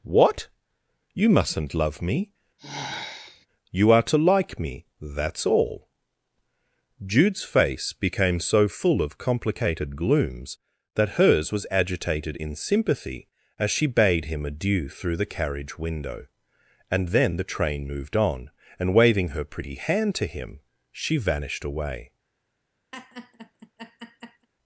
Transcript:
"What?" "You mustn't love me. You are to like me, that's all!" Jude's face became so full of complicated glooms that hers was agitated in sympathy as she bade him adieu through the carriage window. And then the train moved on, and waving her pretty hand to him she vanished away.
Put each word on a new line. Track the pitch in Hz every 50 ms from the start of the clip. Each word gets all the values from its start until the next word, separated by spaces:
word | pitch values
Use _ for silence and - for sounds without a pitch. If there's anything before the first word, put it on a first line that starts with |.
| _
"What?" | 73 82 110 160 415 427 - - _ _ _ _ _ _ _ _ _ _ _ _ _ _
"You | 160 196 226
mustn't | 190 110 78 - - - 76 71 -
love | 80 78 78 73 -
me. | 85 90 110 170 208 _ _ _ _ _ _ _ - 143 143 143 143 143 - - - - - - - - - _ _ _ _ _ _ _
You | - 92 104 110
are | 113 117 113
to | - -
like | 151 160 170 196 196 185 - - -
me, | 80 71 62 - - _ _ _
that's | - 73 71 71 73 80 - - -
all!" | - 220 190 104 - 50 50 _ _ _ _ _ _ _ _ _ _ _ _ _ _ _ _ _ _ _ _ _ _ _ _ 101
Jude's | 95 98 127 180 208 196 - -
face | - - 127 87 69 65 - - -
became | - _ - 90 - - 95 90 87 85
so | - - - 107 104
full | 101 - - - 180 156 98
of | 80 73 - _
complicated | - 131 123 120 - 110 101 - 117 101 80 - 76 69 71
glooms | 73 82 101 143 156 107 67 62 60 64 - - _ _ _ _ _ _ _ _
that | - 107 104 - -
hers | 190 180 104 78 78 -
was | 107 104 - -
agitated | 98 95 92 90 92 - - 90 80 78 78 80 76
in | - 78 78 73
sympathy | - - - 202 220 220 - 139 - - 69 65 60 - _ _ _ _ _ _ -
as | 107 104
she | - - 156
bade | 143 120 120 107 98 90 82 76
him | 76 78 76 73
adieu | 73 73 76 92 101 101 87 73 67
through | - - - 87 85
the | 82 101
carriage | - - - 78 73 71 71 71 69 -
window. | - 80 82 82 78 69 67 60 52 - _ _ _ _ _ _ _ _ _ _ _ _ _
And | - 92 92 85
then | 92 123 139 98 85
the | 85 92 -
train | - - 90 76 76 71 69 69
moved | 71 71 71 - -
on, | 107 110 90 71 64 60 - _ _ _ - - _
and | 92 92 92
waving | 110 117 120 107 101 90 80
her | 69 78 73
pretty | _ - - 78 69 67
hand | - - - 170 214 220 214 180
to | - -
him | 76 - 76 64 53 55 67 _ _ _ _ _ _
she | _ - - - 95
vanished | 143 104 92 73 73 71 69 - - -
away. | 73 71 76 73 71 64 58 57 _ _ _ _ _ _ _ _ _ _ _ _ _ _ _ _ _ - 254 - _ _ 247 240 _ _ _ 226 _ _ _ 220 _ _ _ 233 233 _ _ 233 - _ _ - - _ _ _ _ _ _ _